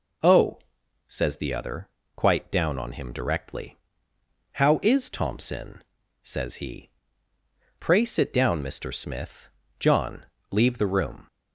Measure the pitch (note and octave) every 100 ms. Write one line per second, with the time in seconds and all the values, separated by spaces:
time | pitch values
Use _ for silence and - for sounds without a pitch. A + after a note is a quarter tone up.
0 | _ _ F3 F#3 E2+ - _ _ _ _
1 | _ - D#2 - D2 A#1+ B1 C2+ - _
2 | _ - G2+ F2+ - F#2+ D#2+ C2+ A#1 -
3 | B1+ A#1 B1+ D#2+ - A#1 A1 _ _ _
4 | _ _ _ _ _ - C#3 D#3 G3 C4+
5 | - - C#2 A1 - B1 G#1 - _ _
6 | _ _ - - B1+ - C2+ A1 - _
7 | _ _ _ _ _ _ _ _ - F#3
8 | A#3 - C#3 B2 B2+ E2 C2+ - C2+ -
9 | D2 B1+ D2+ - - _ _ _ D3+ A#2+
10 | A#1+ - - _ _ G2+ B2 A#2+ G2+ F#2+
11 | C#2 A1 - _ _